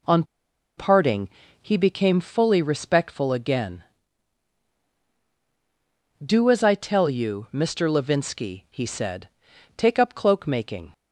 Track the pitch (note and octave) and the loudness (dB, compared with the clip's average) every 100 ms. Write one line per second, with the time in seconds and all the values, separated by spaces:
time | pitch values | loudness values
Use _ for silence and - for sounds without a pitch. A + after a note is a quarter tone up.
0 | - E3+ D#3+ _ _ _ _ - - G3 | 2 0 0 _ _ _ _ -10 4 4
1 | C#3+ G2+ G2 _ - _ - G#3 F#3+ - | 4 -2 -6 _ -20 _ -4 0 0 2
2 | G3 F3+ - - A3+ F#3+ D3+ C#3+ - E3+ | 2 2 0 0 2 2 0 -4 0 0
3 | - - C3+ B2+ A#2 C3 G2+ F2 _ _ | 0 -4 -2 -2 -2 -4 -4 -10 _ _
4 | _ _ _ _ _ _ _ _ _ _ | _ _ _ _ _ _ _ _ _ _
5 | _ _ _ _ _ _ _ _ _ _ | _ _ _ _ _ _ _ _ _ _
6 | _ _ C#3+ A3 A#3+ A#3+ G#3+ G3+ - G3+ | _ _ 0 2 4 4 2 2 0 0
7 | E3 B2 A2+ G2+ A2+ C3+ D#3+ - E3 D3+ | 0 0 -4 -4 -8 -4 -4 -2 0 0
8 | C3+ C#3+ - - A2 F#2 _ - A#2 - | 0 -2 -2 -10 -10 -10 _ -8 -8 -6
9 | G#2 F2+ - _ _ - _ - A3+ A#3+ | -6 -6 -16 _ _ -20 _ 0 0 2
10 | B3 - G#3+ G3 - B2+ G#2+ G2 E2 _ | -2 0 0 0 -2 -4 -4 -12 -14 _
11 | _ | _